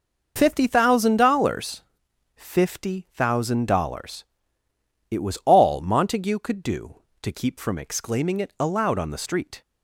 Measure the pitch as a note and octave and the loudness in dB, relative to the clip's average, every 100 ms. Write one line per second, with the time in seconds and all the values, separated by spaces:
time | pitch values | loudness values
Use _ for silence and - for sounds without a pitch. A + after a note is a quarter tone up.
0 | _ _ _ - D4 - C4 B3 A#3 B3 | _ _ _ 2 2 2 2 2 4 4
1 | A3+ A3 B3 C#4+ C#3 - - - _ _ | 4 4 4 4 0 -2 -10 -14 _ _
2 | _ _ _ _ - F3+ F3+ - G3 F#3 | _ _ _ _ -2 0 0 -2 -8 -8
3 | - - A#2+ A#2+ A#2 A#2+ A2+ F#2+ D2+ B1 | -12 -2 0 0 0 -2 2 0 0 -6
4 | - - _ _ _ _ _ _ _ _ | -14 -18 _ _ _ _ _ _ _ _
5 | _ G#2+ G2 - - F#3 F#2+ C#2+ E2 A#2 | _ -4 -4 -4 4 6 6 2 0 0
6 | G3 A3 F#3 G#3 - G3+ C3 D#2 A1 - | 0 -4 -4 -4 -4 -6 -4 -6 -8 -20
7 | _ _ - - B2+ - - A#2+ C#2 - | _ _ -10 -4 -4 -4 -6 -6 -8 -10
8 | - A#2 E3 F#3+ G3+ _ D3+ G3 G#3+ G2+ | -4 -4 -2 -4 -6 _ -4 -2 -2 -2
9 | D#2+ D2 - F3+ - - _ _ | -4 -8 -6 -6 -6 -16 _ _